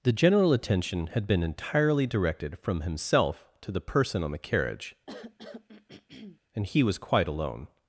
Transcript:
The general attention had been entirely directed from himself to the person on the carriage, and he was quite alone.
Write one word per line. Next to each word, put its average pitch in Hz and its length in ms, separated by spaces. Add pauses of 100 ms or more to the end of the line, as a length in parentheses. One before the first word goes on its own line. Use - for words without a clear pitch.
The 127 100
general 180 380
attention 92 600
had 107 160
been 92 160
entirely 147 640
directed 82 520
from 87 220
himself 82 720 (100)
to - 100
the 92 120
person 120 420
on 73 80
the 76 60
carriage, - 580 (1600)
and 104 120
he 143 180
was 104 140
quite 95 300
alone. 73 420 (200)